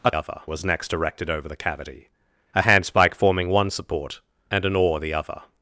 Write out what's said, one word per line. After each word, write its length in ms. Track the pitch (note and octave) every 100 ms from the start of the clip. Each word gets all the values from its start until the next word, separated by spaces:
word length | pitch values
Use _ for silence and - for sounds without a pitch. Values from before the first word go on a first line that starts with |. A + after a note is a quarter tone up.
A 80 | B2
other 300 | D#2+ - - -
was 180 | D#2
next 280 | F2+ E2 -
erected 360 | E2+ D#2+ - E2+
over 200 | D#2 D2+
the 80 | D#2
cavity, 520 | - C#2+ C#2+ C2 _ _ _ _ _
a 80 | F#2+
handspike 520 | G2 G2 - G2 F2+
forming 340 | - G2 F#2 F2+
one 200 | G2 G2
support 520 | - - E2 C#2+ - _ _ _
and 140 | G2+
an 120 | F#2+ F#2+
oar 240 | F2+ D#2
the 120 | D#2
other. 300 | D#2 - D2+ - _